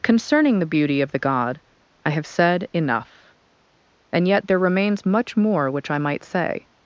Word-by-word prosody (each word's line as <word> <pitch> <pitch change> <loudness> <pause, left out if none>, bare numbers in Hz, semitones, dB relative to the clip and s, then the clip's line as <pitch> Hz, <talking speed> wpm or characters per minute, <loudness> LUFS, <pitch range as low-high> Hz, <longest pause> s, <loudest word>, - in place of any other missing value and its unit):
Concerning 255 +2 +3
the 175 - 0
beauty 150 -3 +1
of 140 0 -2
the 135 - -2
god 130 +1 -1 0.4
I - - 0
have 150 0 -2
said 175 +3 +1
enough; 135 -10 -4 0.8
and 170 +2 +2
yet 200 +1 +2
there 190 - +3
remains 195 +3 +1
much 220 +5 0
more 205 -10 +2
which 140 +2 -5
I 145 - 0
might 145 0 -3
say. - - -4
170 Hz, 175 wpm, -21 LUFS, 145-200 Hz, 0.8 s, Concerning